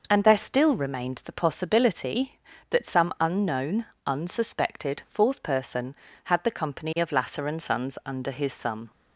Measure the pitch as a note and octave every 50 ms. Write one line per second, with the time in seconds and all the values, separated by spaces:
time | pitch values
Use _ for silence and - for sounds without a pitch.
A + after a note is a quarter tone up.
0 | - - G#3 G3+ G3 A3 G#3+ G3+ - - - C4 D4+ D#4+ B3+ D#3+ C#3 C3+ C#3 B2+
1 | B2 B2+ C3 - - - - - - D#3+ - - F3+ E3 - A#3 B3+ E4 - -
2 | - B2+ - A#3 C4+ - _ _ _ - - - _ _ - - - - - F3
3 | E3 E3+ - _ E3 E3 F3 G3+ G#3 F#3 C#3 C3 C3+ D3 F#3+ A3+ A3 - _ _
4 | _ D3 C3+ C#3+ E3 E3+ - - - - - - - - - - - C#3 D3 -
5 | - _ _ - G#3 B3+ C4+ - - - C#3 C3 C3 - - B2 B2 C3 C#3+ _
6 | - - - - _ - F3+ F3 _ D#3 - - D#3+ D3 C3+ - D#3 D#3 D#3+ E3+
7 | E3+ - D3 C3+ B2 - - - C#3+ D3 D#3 D#3+ - - A#2 A#2 B2+ C3+ - -
8 | _ - C3+ C3 B2+ C#3 B2+ C3+ D3 C3+ - - - A#2+ A2 A2 A2+ A2+ _ _
9 | _ _ _